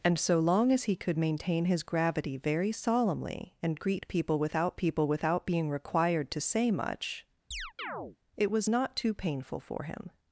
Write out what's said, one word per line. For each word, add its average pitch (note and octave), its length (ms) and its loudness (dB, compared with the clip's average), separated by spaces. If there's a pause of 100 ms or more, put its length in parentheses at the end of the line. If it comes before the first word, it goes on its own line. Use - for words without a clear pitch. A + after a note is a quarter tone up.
And F3 140 4
so E3+ 220 2
long F#3+ 320 4
as C4 140 2
he G3 100 2
could E3+ 220 -2
maintain E3 480 0
his F3+ 180 2
gravity D#3+ 540 -2
very D#3+ 340 0
solemnly A3 880 -2
and D#3+ 180 0
greet - 280 -2
people D#3+ 320 0
without D#3 380 0
people D#3 320 2
without D#3 380 0
being E3 240 0
required D#3+ 640 0
to D3+ 80 -4
say A#3+ 300 0
much, - 560 -4 (1120)
it G3+ 140 0
was G#3+ 200 0
not B3 280 0
too A3 180 0
painful C#3+ 460 -4
for - 240 -8
him. E3 260 -10 (220)